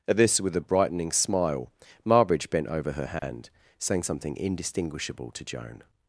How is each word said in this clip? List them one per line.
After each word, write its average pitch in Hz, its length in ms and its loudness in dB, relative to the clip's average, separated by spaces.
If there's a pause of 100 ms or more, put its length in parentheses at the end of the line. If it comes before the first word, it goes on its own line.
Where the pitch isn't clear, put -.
At 98 100 4
this, 110 240 6
with 92 140 0
a 87 60 2
brightening 85 500 0
smile, 80 600 0 (340)
Marbridge 107 440 4
bent 78 180 0
over 76 260 -4
her 71 140 -4
hand, 64 440 -8 (280)
saying 90 260 -2
something 73 320 -4
indistinguishable 82 960 -4
to - 120 -14
Joan. 57 400 -12 (240)